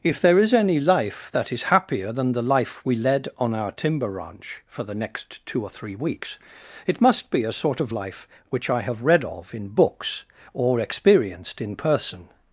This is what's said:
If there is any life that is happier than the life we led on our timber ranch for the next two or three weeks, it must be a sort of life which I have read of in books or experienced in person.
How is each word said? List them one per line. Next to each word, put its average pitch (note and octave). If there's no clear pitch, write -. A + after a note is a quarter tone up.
If E3
there F3
is G#3+
any G3+
life C#3+
that B2
is A#2+
happier A#2
than B2+
the A#2+
life B2+
we B2+
led C3
on A#2
our G#2+
timber D3+
ranch F2
for -
the G#2
next -
two A#2+
or F#2+
three G2+
weeks, -
it -
must -
be C#3
a A2
sort C#3+
of A#2
life G2
which C3
I A#2+
have A#2
read D#3
of E2+
in G#2
books -
or B2
experienced G#2+
in G#2
person. A2+